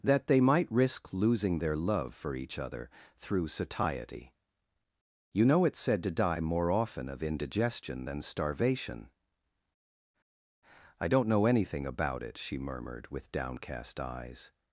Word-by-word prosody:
"That 140 0 +4
they 135 -3 +7
might 135 +4 +5
risk 130 -1 +2
losing 100 -3 +2
their 80 -2 0
love 80 - -1
for 70 - -6
each 65 +1 -8
other, - - -7 0.3
through 90 -5 -2
satiety. - - -4 1.0
You 110 +4 +5
know 155 +8 +7
it's 160 - +1
said 95 - +1
to 95 - -1
die 85 0 +1
more 85 +1 +1
often 110 - -1
of 70 +2 -8
indigestion 75 - -2
than 75 +2 -6
starvation." 75 - -2 1.9
"I - - 0
don't 130 -4 +4
know 105 0 +5
anything 95 - +2
about 65 -1 -2
it," - - -10
she 70 - -6
murmured 60 -3 -8
with - - -9
downcast 65 -1 -6
eyes. 60 0 -9
85 Hz, 145 wpm, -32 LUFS, -, 1.9 s, they